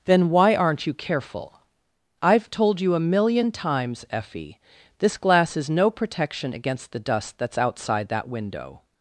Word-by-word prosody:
"Then 185 -2 +5
why 185 +5 +6
aren't 165 -4 0
you 155 - -1
careful? - - -6 0.6
I've 215 +6 +4
told 210 -4 +1
you 180 -2 +2
a - - +1
million 220 +8 +2
times, 125 - -4
Effie, 80 -8 -9 0.4
this 210 +2 +1
glass 175 -5 +4
is 155 -1 -4
no 185 +7 +4
protection 160 - -5
against 130 +2 -6
the 120 - -7
dust 105 -2 -4
that's 120 0 -6
outside 110 -4 -2
that 110 +1 -4
window. 110 -6 -10
160 Hz, 160 wpm, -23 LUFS, 120-190 Hz, 0.6 s, why